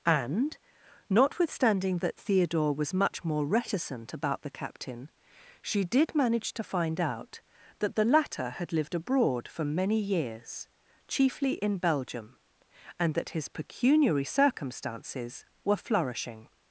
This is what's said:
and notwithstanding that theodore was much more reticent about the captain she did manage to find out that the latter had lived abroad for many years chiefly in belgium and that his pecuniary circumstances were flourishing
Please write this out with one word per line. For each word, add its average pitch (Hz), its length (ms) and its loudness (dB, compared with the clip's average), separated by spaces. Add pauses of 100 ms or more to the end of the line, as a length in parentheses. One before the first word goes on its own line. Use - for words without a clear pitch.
and 165 520 2 (520)
notwithstanding 202 880 2
that - 180 -2
theodore 170 560 2
was 147 200 -2
much 190 300 0
more 151 220 0
reticent 151 680 -2
about 143 280 -4
the - 100 -8
captain 127 600 -10 (500)
she - 220 0
did 254 320 2
manage 233 380 2
to 220 100 -6
find 165 360 0
out 123 420 -4 (380)
that - 160 -2
the 214 100 4
latter 240 460 2
had - 220 -4
lived 156 220 0
abroad 170 520 0
for - 180 -4
many 190 340 0
years 147 680 -4 (400)
chiefly 269 480 0
in 202 220 -2
belgium 131 640 -2 (580)
and 160 180 0
that - 160 -2
his 156 180 -4
pecuniary 240 760 2
circumstances 127 1200 -2 (180)
were 202 120 2
flourishing 127 720 -4 (220)